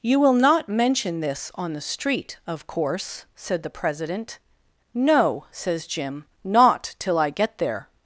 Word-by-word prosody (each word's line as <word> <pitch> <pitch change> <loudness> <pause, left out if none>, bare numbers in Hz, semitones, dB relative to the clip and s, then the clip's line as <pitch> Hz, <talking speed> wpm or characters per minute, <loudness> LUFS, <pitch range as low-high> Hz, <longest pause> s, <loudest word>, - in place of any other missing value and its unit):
"You 260 +4 +3
will 280 -2 +6
not 285 +5 +5
mention 230 -5 +1
this 140 -3 -5
on 175 -3 -5
the 150 - -8
street, 275 - -3
of 160 -3 -7
course," 165 +4 -4
said 180 -3 -4
the 155 - -8
president. 165 +11 -5 0.5
"No," 270 +6 +3
says 165 -4 -4
Jim, 145 -1 -6 0.2
"not 235 +5 +5
till 180 -4 0
I 155 -1 +3
get 210 +9 -2
there." - - -3
185 Hz, 155 wpm, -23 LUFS, 155-245 Hz, 0.5 s, will